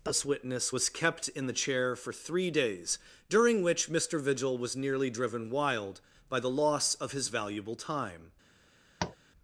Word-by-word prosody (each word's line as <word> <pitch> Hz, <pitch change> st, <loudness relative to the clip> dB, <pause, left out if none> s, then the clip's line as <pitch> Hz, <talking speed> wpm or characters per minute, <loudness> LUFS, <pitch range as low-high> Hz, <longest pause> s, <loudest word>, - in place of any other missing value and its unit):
This -, -, +2 dB
witness 130 Hz, -3 st, -1 dB
was 130 Hz, -1 st, +3 dB
kept 165 Hz, 0 st, +1 dB
in 135 Hz, -3 st, -5 dB
the -, -, -2 dB
chair 125 Hz, -1 st, +1 dB
for 125 Hz, -, -8 dB
three 175 Hz, +3 st, -2 dB
days, 95 Hz, -, +1 dB, 0.3 s
during 225 Hz, +1 st, +6 dB
which 170 Hz, -2 st, +3 dB
Mister 165 Hz, 0 st, +1 dB
Vigil 135 Hz, -2 st, 0 dB
was 125 Hz, 0 st, -3 dB
nearly 135 Hz, 0 st, 0 dB
driven 120 Hz, -1 st, -3 dB
wild 120 Hz, -9 st, -1 dB, 0.3 s
by 130 Hz, -, 0 dB
the 125 Hz, +1 st, -1 dB
loss 150 Hz, +1 st, +4 dB
of -, -, -6 dB
his 135 Hz, -1 st, -1 dB
valuable 105 Hz, +2 st, -4 dB
time. 110 Hz, -, -6 dB
135 Hz, 160 wpm, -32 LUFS, 120-150 Hz, 0.3 s, during